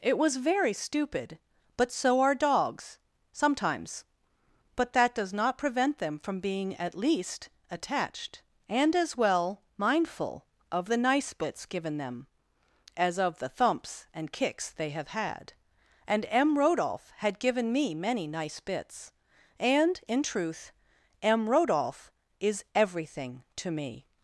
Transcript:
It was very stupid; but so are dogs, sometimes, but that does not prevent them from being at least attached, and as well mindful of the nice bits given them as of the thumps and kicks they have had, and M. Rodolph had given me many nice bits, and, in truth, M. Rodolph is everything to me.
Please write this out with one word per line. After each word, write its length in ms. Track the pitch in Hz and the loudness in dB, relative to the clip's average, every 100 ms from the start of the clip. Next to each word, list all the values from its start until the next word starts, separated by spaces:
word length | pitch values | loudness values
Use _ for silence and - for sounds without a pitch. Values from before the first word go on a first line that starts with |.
It 160 | 226 214 | 2 4
was 200 | 311 262 | 2 2
very 360 | 269 392 302 | 0 2 2
stupid; 640 | 196 - 294 294 147 117 160 _ _ _ - | 0 -4 -2 -2 -4 -8 -16 _ _ _ 0
but 140 | 247 | 0
so 300 | - 254 254 | 2 4 4
are 120 | 269 | 4
dogs, 640 | 269 294 247 135 - - - _ _ _ | 4 4 4 2 -2 -16 -20 _ _ _
sometimes, 720 | - 294 277 180 131 82 - _ _ _ _ _ _ _ | 2 2 4 0 -2 -6 -14 _ _ _ _ _ _ _
but 180 | - 247 | -2 2
that 200 | 254 240 | 4 4
does 180 | 240 190 | 2 -4
not 280 | 202 233 254 | 0 0 0
prevent 400 | 294 247 269 294 | -2 2 0 0
them 180 | 160 151 | -4 -4
from 220 | - 190 | -6 -4
being 340 | 196 196 190 - | -2 -2 -4 -4
at 200 | 175 - | -6 0
least 520 | 262 277 185 - - _ _ | 0 0 -2 -10 -16 _ _
attached, 720 | 170 - 277 180 - - - _ _ - | -12 -4 -2 -2 -6 -14 -16 _ _ -4
and 280 | 220 302 | 2 4
as 200 | 349 339 | 4 0
well 460 | - 214 180 175 202 _ - | 2 4 4 2 -4 _ -2
mindful 720 | 208 302 330 - 139 - _ _ _ | 2 2 0 -2 -6 -6 _ _ _
of 160 | 175 185 | -4 0
the 100 | 233 | 0
nice 380 | 247 277 - | 2 2 -2
bits 320 | - 151 - - | -6 -6 -6 -8
given 320 | 180 160 151 | -6 -4 -4
them 300 | 135 120 - _ _ _ _ _ _ - | -6 -8 -14 _ _ _ _ _ _ 0
as 220 | 180 175 | 0 2
of 220 | 180 160 | -2 -2
the 100 | 127 | -8
thumps 560 | - 240 170 - - - | 2 2 2 -6 -16 -14
and 180 | - 160 | -12 -10
kicks 380 | - - - - | -4 -4 -4 -12
they 180 | - 156 | -6 -6
have 200 | 151 147 | -6 -8
had, 440 | 214 190 - - _ _ _ _ _ - | -6 -6 -8 -14 _ _ _ _ _ -2
and 180 | 214 214 | -2 2
M. 280 | 233 294 285 | 2 4 4
Rodolph 540 | 294 330 147 - - - | 4 4 0 -4 -12 -4
had 200 | 214 190 | -4 0
given 320 | 254 247 226 | 0 0 0
me 240 | 254 269 | 0 0
many 320 | 156 196 247 156 | -2 -2 -2 -4
nice 320 | 160 151 - | -6 -8 -8
bits, 540 | - 180 - - - _ _ _ _ _ | -6 -6 -6 -18 -20 _ _ _ _ _
and, 420 | 233 285 330 370 - | 2 4 4 0 -2
in 140 | 240 | -2
truth, 500 | 294 202 170 165 - _ _ _ _ _ | 0 -2 -4 -6 -16 _ _ _ _ _
M. 280 | 208 226 220 | 2 2 4
Rodolph 600 | 277 320 156 123 - - _ _ _ | 2 4 2 0 -6 -20 _ _ _
is 240 | 202 202 - | -4 -4 -2
everything 680 | 202 208 175 156 - 127 123 _ - | 2 2 0 -8 -10 -10 -12 _ -10
to 140 | 185 | -6
me. 360 | 156 139 113 _ _ | -4 -6 -12 _ _